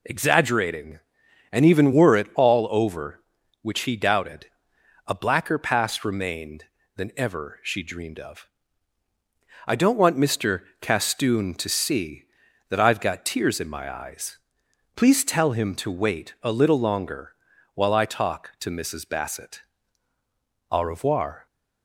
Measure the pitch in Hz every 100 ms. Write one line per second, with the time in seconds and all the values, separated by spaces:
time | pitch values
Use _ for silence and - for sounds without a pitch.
0 | - - 147 151 127 120 90 80 78 76
1 | _ _ _ _ _ 113 160 156 143 135
2 | 170 107 101 - 123 120 110 107 113 85
3 | 73 - _ _ _ _ 110 104 - 113
4 | 101 104 85 - - _ _ _ _ _
5 | - - 113 147 - 156 - 123 113 -
6 | 107 98 92 82 78 78 - _ _ -
7 | 92 - 123 87 71 - - 101 82 87
8 | 82 80 71 - _ _ _ _ _ _
9 | _ _ _ _ _ - - 117 185 240
10 | 175 127 139 - 110 92 _ _ - 107
11 | - - 135 113 98 85 - - - 135
12 | 80 71 _ _ _ _ _ 95 110 110
13 | 104 90 - 254 180 - 80 73 69 67
14 | 65 65 - - _ _ _ _ _ -
15 | 247 269 - 165 160 113 101 90 110 90
16 | 107 82 - - 120 113 131 135 113 101
17 | 90 69 71 _ _ _ _ - 101 107
18 | 107 - 98 76 - _ 101 85 78 80
19 | - 80 76 - - - _ _ _ _
20 | _ _ _ _ _ _ _ 87 85 82
21 | 139 147 73 - _ _ _ _